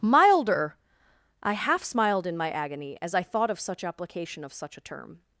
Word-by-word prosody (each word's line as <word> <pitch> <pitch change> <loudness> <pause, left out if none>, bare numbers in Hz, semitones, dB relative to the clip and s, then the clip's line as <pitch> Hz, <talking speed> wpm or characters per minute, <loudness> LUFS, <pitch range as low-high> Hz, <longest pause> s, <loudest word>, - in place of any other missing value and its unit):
Milder! 275 - +6 0.7
I 205 - +1
half 305 - +1
smiled 210 -6 +1
in 175 -2 -4
my 165 -1 -2
agony 145 -2 -7
as 170 - -6
I 185 - +3
thought 220 +5 -1
of 200 - -6
such 190 -1 -7
application 170 -2 -8
of 140 - -13
such - - -12
a - - -19
term. - - -15
180 Hz, 190 wpm, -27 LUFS, 165-220 Hz, 0.7 s, Milder